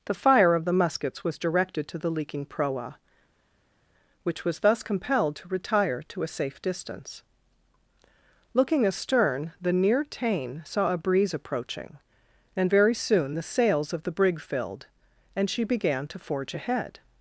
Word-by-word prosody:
The 205 - -1
fire 200 -6 +7
of 165 -1 -1
the 175 - +1
muskets 175 -7 0
was 165 -3 -3
directed 170 -3 0
to - - -7
the 165 +1 -2
leaking 150 -3 -5
proa, 135 -5 -4 1.3
which 170 -2 -3
was 170 -2 -2
thus 215 +2 +4
compelled 195 - 0
to 175 - -14
retire 185 - 0
to 165 - -8
a - - -1
safe 140 -3 -5
distance; 185 -1 -7 1.3
looking 260 +1 +3
astern 175 - +1
the 180 -1 0
near 210 +11 +3
tain 170 - -3
saw 200 -3 0
a 180 - -1
breeze 185 +2 +2
approaching, 155 - -6 0.6
and 185 -1 +2
very 205 +4 +6
soon 165 -11 +1
the 165 - -4
sails 185 - +1
of 165 -2 -4
the 180 - -3
brig 180 -2 +2
filled - - -6 0.5
and 195 0 +1
she 235 - 0
began 190 - 0
to 190 - -11
forge 140 -6 -5
ahead. 250 0 -4
180 Hz, 155 wpm, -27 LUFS, 155-205 Hz, 1.3 s, fire